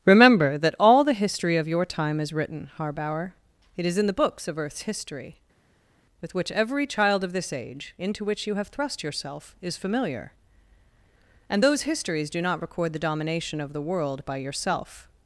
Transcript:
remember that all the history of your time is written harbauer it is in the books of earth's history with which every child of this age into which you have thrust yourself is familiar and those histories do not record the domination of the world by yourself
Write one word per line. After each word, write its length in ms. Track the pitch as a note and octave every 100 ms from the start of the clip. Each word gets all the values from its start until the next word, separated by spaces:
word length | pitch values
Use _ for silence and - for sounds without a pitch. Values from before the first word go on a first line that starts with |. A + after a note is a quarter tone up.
remember 520 | - G3+ B3 A3 C#3+ D3
that 180 | D#3 -
all 240 | G#3+ B3+
the 100 | D4
history 440 | G#3+ G3+ - F3 E3
of 100 | D#3
your 180 | E3
time 340 | F3+ - D3+ D3+
is 140 | D3+
written 380 | D#3 D3+ D#3 C#3+ -
harbauer 540 | D#3 D3 D3+ D#3 F#3 _ _ _ _ -
it 80 |
is 140 | F3 F3
in 80 | G#3
the 60 |
books 340 | F#3+ D4+ - -
of 100 | D3+
earth's 260 | D3 -
history 540 | - G#3 - C#3+ - - _ _ _ _ _ _ _ _
with 140 | E3+
which 160 | F#3 E3
every 340 | G3+ A3 C#4
child 380 | C#4 - G3+ G3+
of 80 | F#3
this 220 | F3+ E3+
age 420 | C#3 A#2+ C3+ - -
into 280 | F#3 G3+
which 200 | G#3 G#3
you 100 | G#3
have 120 | G3+ G3+
thrust 360 | - C#4+ -
yourself 520 | D3+ - C#3+ D3 - _
is 160 | F3+ -
familiar 560 | F#3+ A#3+ G#3+ A#2+ B1 _ _ _ _ _ _ _ _ _ _ _ _
and 140 | G3+
those 220 | C4 D4
histories 480 | C#4 D#4 - D#3+ D3+
do 100 | E3+
not 220 | F3+ E3+
record 320 | E3+ - E3+
the 40 | D#3
domination 600 | D#3+ D#3 D#3 E3 - D3+
of 120 | C#3+
the 100 | D3
world 420 | D3 F#3 C#3+ C3+
by 140 | - C3+
yourself 680 | C3+ - F#3+ E3 - - - _